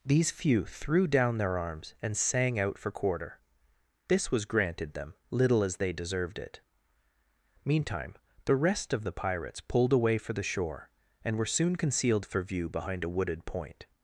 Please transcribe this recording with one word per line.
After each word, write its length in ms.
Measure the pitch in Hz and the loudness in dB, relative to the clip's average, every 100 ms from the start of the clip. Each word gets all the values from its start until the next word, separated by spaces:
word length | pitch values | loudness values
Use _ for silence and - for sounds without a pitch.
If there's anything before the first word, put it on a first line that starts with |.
These 260 | 131 147 165 | 4 4 2
few 340 | - 156 113 | 0 2 4
threw 420 | - - - 165 185 | 2 -6 0 2 4
down 300 | 135 123 117 | 4 2 2
their 200 | 98 90 | 0 0
arms 360 | 85 80 - _ | -2 -8 -14 _
and 160 | 113 104 | -6 -2
sang 420 | - 127 127 117 | 0 2 0 2
out 180 | 98 - | 0 -2
for 140 | 104 | -6
quarter. 480 | - 101 85 78 - _ _ _ _ _ _ - | -2 -2 0 -6 -12 _ _ _ _ _ _ 0
This 240 | 190 - | 0 2
was 140 | 117 | -2
granted 480 | 104 110 92 82 80 | 2 0 0 -2 -6
them, 200 | 73 71 - _ | -6 -10 -14 _
little 320 | 120 127 117 | 2 4 4
as 140 | 98 - | 2 0
they 160 | 95 | -4
deserved 460 | 85 85 92 87 - | -4 -4 -4 -4 -6
it. 220 | - - _ _ _ _ _ _ _ _ _ _ 139 | -12 -14 _ _ _ _ _ _ _ _ _ _ -2
Meantime 500 | 156 151 80 65 - _ _ - | -2 -2 -6 -8 -14 _ _ 0
the 100 | 135 | 2
rest 380 | 165 208 - | 2 0 -4
of 100 | 117 | -4
the 80 | 104 | -4
pirates 480 | - 98 90 67 - | -4 -4 -4 -6 -12
pulled 340 | - 127 123 | -2 2 4
away 240 | 131 113 110 | 4 4 0
for 160 | - | -2
the 80 | 107 | -6
shore, 480 | 95 - 85 69 - _ _ _ | -4 -2 -4 -6 -16 _ _ _
and 120 | 113 110 | -4 -2
were 100 | 110 | 0
soon 300 | - 170 175 | 2 0 2
concealed 500 | 156 - 123 107 - | 0 0 2 2 0
for 160 | 98 | -4
view 260 | 92 90 82 | -2 -4 -2
behind 360 | 82 87 92 | -4 -6 -4
a 60 | 85 | -2
wooded 360 | 90 92 80 - | -2 -2 -4 -6
point. 400 | 92 69 - - _ | -8 -8 -14 -20 _